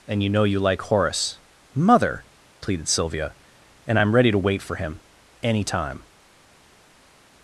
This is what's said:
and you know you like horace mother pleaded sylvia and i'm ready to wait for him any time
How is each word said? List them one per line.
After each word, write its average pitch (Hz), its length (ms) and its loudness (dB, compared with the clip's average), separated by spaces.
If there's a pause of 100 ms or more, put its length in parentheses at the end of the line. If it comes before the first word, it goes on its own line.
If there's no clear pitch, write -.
and 104 160 -2
you 101 60 0
know 104 160 2
you 98 140 0
like 95 220 0
horace - 580 -2 (360)
mother 143 500 2 (340)
pleaded 85 280 -4
sylvia 80 480 -4 (500)
and 113 140 2
i'm 104 160 2
ready 123 160 6
to 104 60 2
wait 98 260 0
for 87 120 -8
him 78 260 -8 (420)
any 110 200 0
time 73 420 -6 (1400)